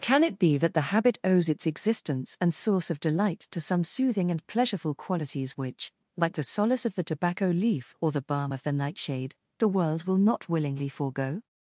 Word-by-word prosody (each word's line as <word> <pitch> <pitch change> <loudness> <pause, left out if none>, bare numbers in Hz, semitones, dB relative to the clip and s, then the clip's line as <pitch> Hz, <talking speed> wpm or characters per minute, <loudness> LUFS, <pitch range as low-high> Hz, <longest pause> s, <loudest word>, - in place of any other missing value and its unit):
Can 275 +6 +6
it 270 - +1
be 165 -6 +5
that 165 +3 +2
the 160 - +3
habit 220 - +3
owes 185 -2 +4
its 155 +1 -1
existence 155 - -2
and 175 -2 +3
source 190 -1 0
of 155 -4 -3
delight 165 +3 +1
to 170 - -5
some 175 +2 0
soothing 205 -3 +1
and 160 -2 -4
pleasureful 200 - 0
qualities 145 -7 -4
which, 130 -2 -5 0.2
like 170 -1 +1
the 155 - -2
solace 220 - +1
of 215 - -2
the 180 - -1
tobacco 175 +4 0
leaf 175 - 0
or 160 - +2
the 145 -2 -2
balm 140 -1 -2
of 135 -1 -6
the 150 - -2
nightshade, 140 -2 -3 0.2
the 220 - +4
world 165 -4 0
will 190 0 +2
not 205 -2 +3
willingly 140 -4 -1
forego? 135 +3 -3
165 Hz, 200 wpm, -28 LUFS, 145-195 Hz, 0.2 s, Can